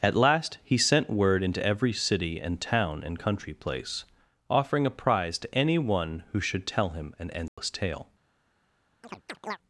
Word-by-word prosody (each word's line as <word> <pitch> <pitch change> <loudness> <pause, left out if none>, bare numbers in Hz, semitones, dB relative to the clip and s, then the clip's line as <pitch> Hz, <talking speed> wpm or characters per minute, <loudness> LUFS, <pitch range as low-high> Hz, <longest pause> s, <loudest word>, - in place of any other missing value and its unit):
At 100 0 +4
last 150 +7 +5
he 130 -3 +2
sent 145 +3 +5
word 95 -3 +3
into 90 -1 -1
every 105 +4 +2
city 85 -6 0
and 85 0 -4
town 90 -7 0
and 85 +2 -7
country 100 -6 -3
place, - - -6 0.4
offering 140 0 +3
a 130 - +1
prize 85 -2 +1
to - - -12
any 155 +5 +4
one 90 - -1
who 105 - -1
should 95 +1 -2
tell 105 -5 0
him 80 -2 -10
an 85 - -8
endless 85 -2 -5
tale. - - -5
100 Hz, 160 wpm, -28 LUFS, 85-125 Hz, 0.4 s, last